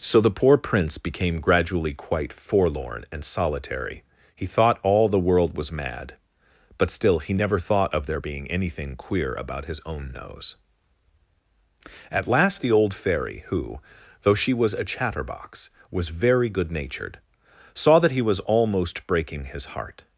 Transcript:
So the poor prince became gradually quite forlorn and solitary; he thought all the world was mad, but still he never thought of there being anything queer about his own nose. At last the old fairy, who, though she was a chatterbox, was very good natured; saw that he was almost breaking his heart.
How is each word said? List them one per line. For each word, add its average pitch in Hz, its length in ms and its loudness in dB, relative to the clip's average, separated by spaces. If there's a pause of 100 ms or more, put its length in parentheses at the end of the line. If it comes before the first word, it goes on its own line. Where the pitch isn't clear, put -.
So - 160 6
the 107 120 4
poor 135 260 6
prince 90 400 0
became 85 440 -4
gradually 82 520 0
quite 73 400 -6
forlorn 71 760 -2
and 73 120 -10
solitary; 69 760 -4 (340)
he 95 120 -8
thought 113 340 2
all 104 260 4
the 98 140 2
world 87 340 2
was - 160 -4
mad, 65 440 -8 (640)
but 92 100 2
still 92 300 2
he 98 160 -4
never 98 240 0
thought 98 340 0
of 76 140 -2
there 78 120 -4
being 73 320 -10
anything 80 460 -6
queer 73 380 -4
about 69 320 -8
his - 200 -8
own 71 300 -10
nose. - 400 -12 (1600)
At 95 180 -2
last 160 320 2
the 123 100 0
old 107 220 4
fairy, 67 540 -4
who, 64 340 -4 (400)
though 101 140 6
she 131 180 0
was 117 200 2
a - 120 -6
chatterbox, - 840 -8 (220)
was 85 240 -4
very 123 340 4
good 90 220 -2
natured; 67 480 -8 (540)
saw 156 260 6
that 160 160 2
he 131 60 2
was 107 180 2
almost 107 640 0
breaking 78 460 0
his - 240 -6
heart. - 300 -10 (120)